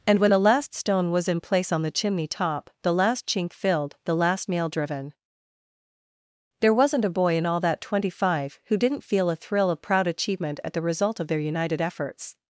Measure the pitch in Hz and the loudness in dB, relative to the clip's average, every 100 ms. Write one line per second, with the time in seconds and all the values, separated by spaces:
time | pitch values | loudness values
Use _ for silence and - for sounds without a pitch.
0 | - 208 202 196 202 262 - - - 190 | 2 4 6 6 6 4 0 -6 0 0
1 | 175 175 175 170 - 185 185 160 156 - | 2 0 0 -4 0 -2 0 -2 -2 -2
2 | 208 185 156 - 175 147 - _ 180 175 | -2 -2 -4 -4 -2 -4 -8 _ 0 2
3 | 202 247 - 196 175 - 196 165 143 - | 2 0 -4 -4 -4 -2 0 0 -2 -6
4 | - 165 170 185 - 175 165 160 147 139 | -2 0 2 0 -2 -2 -2 -2 -4 -6
5 | 139 _ _ _ _ _ _ _ _ _ | -8 _ _ _ _ _ _ _ _ _
6 | _ _ _ _ _ _ 220 220 285 277 | _ _ _ _ _ _ 2 4 4 2
7 | 208 170 180 165 170 170 170 - - 208 | 0 0 2 2 0 0 0 -2 -2 -2
8 | 180 - 190 160 139 - _ 208 240 277 | -2 -2 0 0 -4 -10 _ 0 0 -2
9 | - 196 180 165 - 202 185 160 - 190 | -2 0 0 -2 -2 0 0 -2 0 0
10 | 175 165 - 185 160 147 - 165 165 165 | 0 -2 -4 -4 -4 -6 -6 -4 -4 -2
11 | 202 220 156 156 151 160 165 156 165 - | -2 -2 -4 -2 -2 -2 -2 -2 -4 -4
12 | 139 - - - _ | -8 -8 -18 -18 _